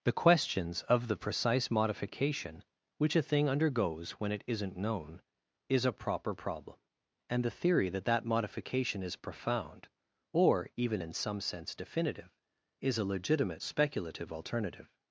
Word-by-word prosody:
The 120 - +4
questions 120 - +4
of 120 0 +3
the 110 - +1
precise 120 +4 +1
modification 110 +5 -1 0.4
which 150 +1 +3
a 165 - +7
thing 145 0 +3
undergoes 115 - +1
when 105 -1 -3
it 105 -1 -3
isn't 105 -6 -3
known, 95 -6 -4 0.4
is 130 -1 +3
a 130 - +5
proper 105 - -3
problem; - - -7 0.5
and 125 0 0
the 120 - +1
theory 170 - +3
that 95 +1 -5
that 115 -1 +3
modification 115 0 -1
is 90 -1 -4
profound, - - -5 0.4
or - - +5
even 120 -5 0
in 80 -2 -7
some 105 +3 -2
sense 95 - -4
definitive, - - -3 0.5
is 130 -4 +1
a 105 - +1
legitimate 100 - 0
speculative 85 - -1
alternative. 100 +5 -5
115 Hz, 145 wpm, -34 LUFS, 95-130 Hz, 0.5 s, a